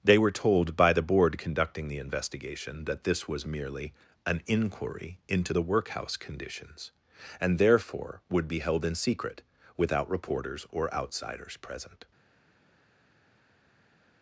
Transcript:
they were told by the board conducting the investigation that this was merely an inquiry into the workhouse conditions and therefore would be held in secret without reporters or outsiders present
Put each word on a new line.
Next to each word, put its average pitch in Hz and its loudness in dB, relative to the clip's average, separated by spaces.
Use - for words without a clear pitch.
they 104 8
were 107 4
told 87 2
by 87 6
the 85 2
board 90 4
conducting 80 -4
the 71 -8
investigation 69 -8
that 78 -6
this 90 0
was 73 -6
merely 73 -6
an 85 0
inquiry 107 -2
into 92 2
the 175 6
workhouse - -2
conditions - -12
and 90 2
therefore - 4
would 82 2
be 82 -4
held 80 0
in 82 0
secret - -4
without 78 0
reporters 69 -4
or 80 -2
outsiders 65 -8
present - -14